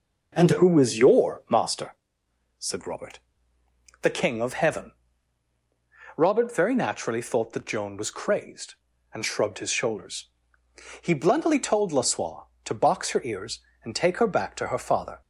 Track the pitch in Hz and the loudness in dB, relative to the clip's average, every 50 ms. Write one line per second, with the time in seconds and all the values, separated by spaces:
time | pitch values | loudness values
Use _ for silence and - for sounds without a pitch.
0 | _ _ _ _ _ _ - 160 170 160 156 - 180 185 170 151 131 110 110 110 | _ _ _ _ _ _ 2 4 4 4 6 6 6 6 8 6 4 4 4 6
1 | 120 147 - - 110 76 - - _ _ - 113 85 76 - - 76 - - _ | 6 8 8 6 4 2 -4 -10 _ _ 2 2 2 0 -6 -8 -8 -14 -14 _
2 | _ _ _ _ _ _ _ _ _ _ _ _ - - - 92 - 90 82 - | _ _ _ _ _ _ _ _ _ _ _ _ -8 -8 -8 -8 -8 -10 -10 -10
3 | 76 - - - _ _ _ _ _ _ _ _ _ _ _ _ _ - _ _ | -12 -16 -18 -20 _ _ _ _ _ _ _ _ _ _ _ _ _ -20 _ _
4 | - 147 - - - 160 123 110 117 127 - - 165 156 - 85 92 - _ _ | -2 -2 0 0 -2 -2 -2 -2 -4 -4 -2 0 -2 -2 -2 -4 -12 -14 _ _
5 | _ _ _ _ _ _ _ _ _ _ _ _ _ _ _ _ _ _ _ _ | _ _ _ _ _ _ _ _ _ _ _ _ _ _ _ _ _ _ _ _
6 | - - - - 151 185 208 220 240 226 - - 165 226 269 233 143 107 104 - | -20 -14 0 2 2 2 4 2 0 0 0 0 0 0 0 0 0 -2 -4 -4
7 | - 127 113 120 120 - - 120 113 - - 120 - - - 110 104 101 101 98 | -4 -4 -4 -4 -4 -2 -2 -2 -2 -2 -8 -10 -8 -6 -6 -6 -6 -6 -8 -8
8 | 107 - - - - - 208 - - - - - - - - _ _ _ _ _ | -10 -10 -10 -6 -2 0 -2 -2 -2 -10 -16 -18 -18 -18 -18 _ _ _ _ _
9 | _ _ - 113 107 - - - 113 101 98 - 107 95 - - - 117 110 95 | _ _ -10 -8 -6 -6 0 0 -2 -2 -2 -6 -6 -4 -4 -2 -2 -2 -4 -6
10 | 85 - - - - _ _ _ _ _ _ _ _ _ _ - - - - - | -10 -12 -14 -14 -14 _ _ _ _ _ _ _ _ _ _ -20 -20 -20 -20 -8
11 | - - 170 135 135 180 247 320 - 339 311 269 - - 226 214 208 185 151 131 | -2 -2 -2 2 4 2 2 4 2 2 2 2 2 0 0 0 2 2 0 0
12 | 117 - - - 92 80 80 - - _ _ _ _ - 117 110 - 147 185 - | 0 0 -2 -2 -4 -6 -8 -14 -20 _ _ _ _ -8 -2 2 2 2 2 0
13 | - - - 196 - 123 107 90 101 117 - - _ _ _ _ _ 117 110 - | -4 -4 -4 -4 -4 -4 -8 -8 -8 -10 -12 -14 _ _ _ _ _ -10 -4 0
14 | - 180 180 - 240 196 165 113 98 - - - 120 - 123 123 - - 131 95 | 0 0 2 2 -2 0 0 -2 -4 -4 -6 -8 -6 -4 -4 -6 0 0 -2 -2
15 | 87 - - - _ | -2 -8 -16 -16 _